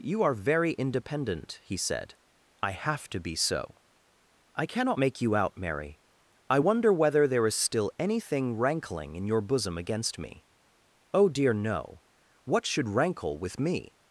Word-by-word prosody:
"You 210 +7 0
are 145 - +4
very 155 - +2
independent," 130 - -4
he - - -7
said. - - -3 0.5
"I 100 - +1
have 145 +9 -3
to 95 - -5
be 85 -2 -7
so." - - 0 0.8
"I 160 - -1
cannot 245 +7 0
make 135 -1 +1
you 115 -3 +2
out, 105 -3 +1
Mary. 75 -4 -6 0.5
I 130 +2 +5
wonder 215 +6 +5
whether 150 -4 +5
there 120 -4 +3
is 110 - +1
still 110 -1 +2
anything 150 - -1
rankling 110 - -2
in 95 +3 -6
your 110 +1 +2
bosom 100 -6 -1
against 110 +6 -3
me." - - -13 0.7
"Oh 200 +1 +7
dear 135 -5 +3
no. 105 0 -4 0.4
What - - +1
should - - 0
rankle 125 - 0
with - - -8
me?" - - -3
130 Hz, 160 wpm, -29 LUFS, 100-155 Hz, 0.8 s, Oh